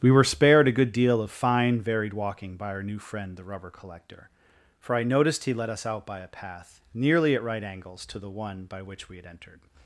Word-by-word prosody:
We 125 - +6
were 135 +1 +8
spared 145 +2 +6
a - - +5
good 130 0 +1
deal 120 0 +2
of 105 - -7
fine 120 0 +1
varied 110 -2 -3
walking 100 -2 -8
by 105 +2 -9
our 95 0 -8
new 105 +1 -8
friend 100 -3 -12
the 95 - -18
rubber 95 -1 -13
collector; 90 -2 -21 0.5
for 125 - -4
I 120 - 0
noticed 150 +5 +1
he 130 - -2
led 115 -1 -6
us 110 -2 -8
out 110 -2 -7
by 100 -3 -11
a 95 - -16
path 85 -2 -17
nearly 150 +4 +2
at - - -4
right 115 -2 -6
angles 95 -2 -14
to - - -12
the 100 0 -14
one 100 -2 -11
by 95 0 -14
which 95 0 -16
we 90 - -18
had 90 0 -20
entered. 85 -1 -22
105 Hz, 240 wpm, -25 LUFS, 95-120 Hz, 0.5 s, were